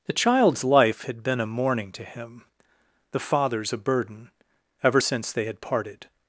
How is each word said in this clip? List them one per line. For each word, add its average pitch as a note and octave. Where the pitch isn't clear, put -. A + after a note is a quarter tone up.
The -
child's A#3
life B2+
had A#2
been B2+
a A2+
mourning A2+
to G2+
him, A#2+
the C#3
father's B2
a B2
burden, A2
ever C3+
since A#2+
they A2
had G#2+
parted. G#2